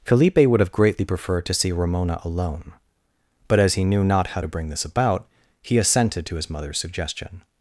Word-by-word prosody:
Felipe 160 +8 +4
would 125 -7 +6
have 95 -2 +1
greatly 105 -2 +2
preferred 90 -1 -4
to 95 - -4
see 95 0 +2
Ramona 85 -1 -2
alone; 85 -2 -6 0.7
but 105 - +4
as 95 -2 +4
he 95 - -1
knew 100 +1 +2
not 95 -1 +2
how - - -6
to - - -5
bring 80 0 -8
this 75 - -4
about - - -1 0.3
he 120 - -1
assented 110 -5 +3
to 85 - -8
his 80 0 -6
mother's 75 -1 -6
suggestion. 90 +2 -7
90 Hz, 195 wpm, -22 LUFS, 85-100 Hz, 0.7 s, would